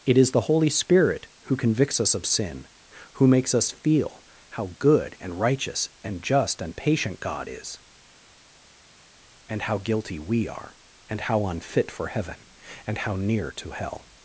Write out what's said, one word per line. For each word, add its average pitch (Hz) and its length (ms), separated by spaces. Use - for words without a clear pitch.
It 127 140
is 131 140
the 117 160
Holy 160 220
Spirit 147 580
who - 140
convicts 120 440
us 107 160
of 90 100
sin, 73 420
who 135 140
makes 131 260
us 117 160
feel - 540
how 95 300
good 139 400
and 87 200
righteous, 127 500
and 95 200
just 131 360
and 82 160
patient 147 440
God 76 280
is, - 320
and 107 140
how 107 160
guilty 104 400
we 101 300
are, - 260
and 107 120
how 107 260
unfit 87 460
for 82 160
Heaven, 92 300
and 107 100
how 104 160
near 95 380
to - 180
Hell. - 360